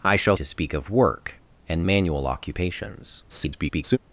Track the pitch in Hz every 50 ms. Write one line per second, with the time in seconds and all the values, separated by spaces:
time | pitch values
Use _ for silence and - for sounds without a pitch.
0 | - 98 101 101 - 107 98 90 76 - - - 82 73 - 76 - - 104 131
1 | 123 80 - - _ - - - _ _ - _ _ - 82 82 85 92 98 101
2 | 95 85 76 69 67 65 65 - - - - - 90 90 - - 107 107 - -
3 | - - - - _ - - - - - - - - 139 - 143 143 - 131 127
4 | _ _